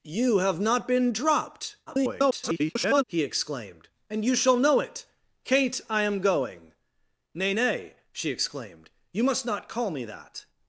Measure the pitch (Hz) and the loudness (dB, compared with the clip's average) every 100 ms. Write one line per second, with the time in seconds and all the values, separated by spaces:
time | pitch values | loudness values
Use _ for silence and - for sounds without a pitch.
0 | 151 175 254 202 190 170 214 240 - 254 | -6 -2 2 4 2 2 2 2 2 2
1 | 247 196 311 285 139 - - - - 269 | 2 2 2 2 0 -12 -14 -14 -4 0
2 | 254 - 277 - - 170 160 - 196 285 | 0 2 0 2 -4 0 0 0 2 2
3 | - 170 139 - - 135 104 82 - _ | 2 -2 -2 -2 -4 -6 -8 -14 -20 _
4 | _ 220 220 254 262 247 285 262 147 - | _ -2 0 2 2 4 4 2 0 -10
5 | - _ _ _ - 269 262 - - 214 | -18 _ _ _ 0 2 2 -4 -4 0
6 | 208 202 190 165 117 90 80 _ _ _ | 0 2 2 2 0 -6 -20 _ _ _
7 | _ _ _ 165 190 202 247 143 85 _ | _ _ _ -4 -2 0 0 -2 -8 _
8 | _ - 156 127 - 143 110 82 78 _ | _ -6 -4 -4 -6 -6 -12 -16 -20 _
9 | _ 185 254 247 233 202 - 226 220 147 | _ -2 0 0 -4 -6 -6 -4 -4 -4
10 | 110 90 73 - - _ | -8 -10 -16 -20 -20 _